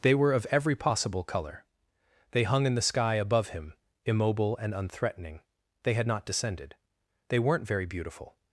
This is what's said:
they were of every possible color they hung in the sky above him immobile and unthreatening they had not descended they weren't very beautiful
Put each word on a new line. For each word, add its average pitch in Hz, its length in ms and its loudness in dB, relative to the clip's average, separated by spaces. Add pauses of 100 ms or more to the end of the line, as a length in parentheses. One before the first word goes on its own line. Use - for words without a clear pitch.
they 131 120 6
were 143 200 4
of 120 180 0
every 147 240 2
possible 98 480 0
color 78 420 -6 (680)
they 120 120 2
hung 135 220 2
in 127 100 2
the 120 60 0
sky 113 340 0
above 107 340 2
him 78 240 -10 (320)
immobile 110 520 2
and 107 160 -4
unthreatening 92 680 -6 (420)
they 123 100 2
had 117 160 0
not 110 200 -2
descended 92 480 -4 (540)
they 123 100 2
weren't 127 280 0
very 98 200 -2
beautiful 82 520 -10 (140)